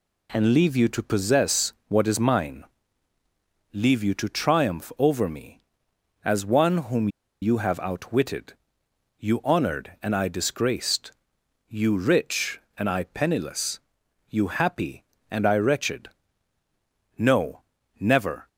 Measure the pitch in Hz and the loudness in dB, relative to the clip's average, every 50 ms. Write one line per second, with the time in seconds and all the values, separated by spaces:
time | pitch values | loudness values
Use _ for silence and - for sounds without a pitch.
0 | _ _ _ _ _ - - 110 110 110 120 151 175 165 131 131 117 113 - - | _ _ _ _ _ -6 -2 0 2 4 4 4 4 4 4 2 2 2 0 -4
1 | 110 - 117 101 95 101 135 139 113 - - - - - _ _ _ _ 101 107 | -4 -2 -2 -2 2 2 2 2 4 2 0 -2 -4 -4 _ _ _ _ 2 2
2 | 104 110 107 107 117 131 127 101 80 71 65 69 - _ _ _ _ _ _ _ | 2 2 0 0 2 2 2 0 -2 -4 -12 -16 -20 _ _ _ _ _ _ _
3 | _ _ _ _ _ _ _ _ _ _ _ _ _ _ - 101 107 127 135 117 | _ _ _ _ _ _ _ _ _ _ _ _ _ _ -6 0 2 2 2 2
4 | 104 101 95 - - 104 - - - 147 156 165 147 104 85 80 - - - - | 2 -2 -2 -2 -4 -6 -6 -2 0 2 2 2 2 0 -2 -6 -10 -16 -4 0
5 | 135 151 147 123 110 85 78 69 - - - _ _ _ _ _ _ _ _ _ | 0 0 2 0 -2 -4 -4 -10 -14 -18 -20 _ _ _ _ _ _ _ _ _
6 | _ _ _ _ _ - 107 101 98 101 113 143 160 170 180 175 143 107 127 113 | _ _ _ _ _ -2 -2 -2 0 0 2 2 2 2 0 -2 -4 -2 -2 0
7 | 107 104 - _ _ _ _ _ 98 107 120 113 107 98 90 85 - 95 90 90 | 0 -2 -4 _ _ _ _ _ 0 0 0 0 0 -2 -4 -4 -4 -6 -6 -8
8 | - - 113 131 135 - - 62 - - - _ _ _ _ _ _ _ _ _ | -8 -2 -2 -2 -2 -2 -6 -10 -10 -16 -20 _ _ _ _ _ _ _ _ _
9 | _ _ _ _ - 104 113 120 - 131 160 175 139 90 76 67 65 - - _ | _ _ _ _ -2 -2 -2 0 0 0 0 2 2 0 -2 -4 -8 -14 -18 _
10 | - 104 107 98 98 92 87 92 85 - - - 117 127 117 85 - - - - | -6 -4 -2 -2 -2 -2 -4 -4 -6 -6 -4 -2 -2 -2 -2 -2 -4 -4 -4 -4
11 | - - _ _ _ _ _ _ _ _ _ _ _ _ 113 107 107 110 104 92 | -6 -14 _ _ _ _ _ _ _ _ _ _ _ _ -4 0 0 2 2 2
12 | 90 123 175 156 - _ - - - - - - _ _ _ - 104 101 90 92 | 2 4 2 2 2 _ -4 -4 -4 -6 -8 -14 _ _ _ -4 -2 -2 0 -2
13 | 87 _ _ - 147 165 170 110 78 71 - - - - - - _ _ _ _ | -4 _ _ -2 0 0 0 -2 -4 -6 -8 -6 -6 -6 -8 -10 _ _ _ _
14 | _ _ _ _ _ _ - 107 104 92 - - - 175 - - 87 71 65 - | _ _ _ _ _ _ -2 0 0 0 0 -2 -2 -2 -2 -4 -6 -6 -8 -14
15 | _ _ _ _ _ _ - 110 104 104 104 104 104 127 143 135 - - - - | _ _ _ _ _ _ -4 2 2 4 4 4 4 2 2 0 -2 -6 -6 -8
16 | - - _ _ _ _ _ _ _ _ _ _ _ _ _ _ _ _ _ _ | -12 -20 _ _ _ _ _ _ _ _ _ _ _ _ _ _ _ _ _ _
17 | _ _ _ - 107 127 131 104 82 65 - - _ _ _ _ _ _ _ _ | _ _ _ 2 4 4 4 4 2 -2 -8 -16 _ _ _ _ _ _ _ _
18 | 98 107 135 135 101 85 69 - - _ _ | 2 4 4 4 4 0 -6 -6 -14 _ _